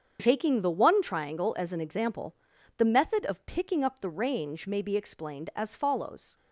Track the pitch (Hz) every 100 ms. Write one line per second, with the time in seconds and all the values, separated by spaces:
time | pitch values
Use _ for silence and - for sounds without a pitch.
0 | _ - 226 277 311 247 180 170 269 403
1 | - 170 147 160 196 - 175 170 160 196
2 | 226 - - _ _ _ - - 226 233
3 | 311 440 - 180 - - - 330 262 -
4 | 185 160 254 240 147 156 196 202 196 202
5 | - - 156 143 165 - 214 - 285 247
6 | 131 - - - _